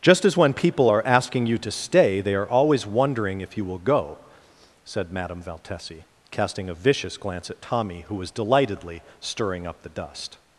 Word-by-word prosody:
"Just 180 +2 +7
as 200 - +5
when 150 -6 +5
people 175 0 +3
are 105 - +4
asking 125 -1 +3
you 115 0 +1
to 110 -1 -8
stay 100 - +3
they 100 0 -2
are 100 +1 -2
always 130 -2 +3
wondering 110 -4 -1
if 90 - -13
you 105 - -4
will 90 0 -8
go," 90 - 0 0.7
said 85 - -6
Madame 90 -1 -8
Valtesi, 80 -1 -13 0.3
casting 95 -2 -4
a - - -7
vicious 135 - 0
glance 90 -3 -9
at - - -13
Tommy, 100 -8 -5
who 105 - -7
was 90 -3 -8
delightedly 105 -8 0 0.2
stirring 90 -2 -5
up 85 - -12
the - - -16
dust. - - -11
105 Hz, 185 wpm, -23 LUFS, 90-130 Hz, 0.7 s, Just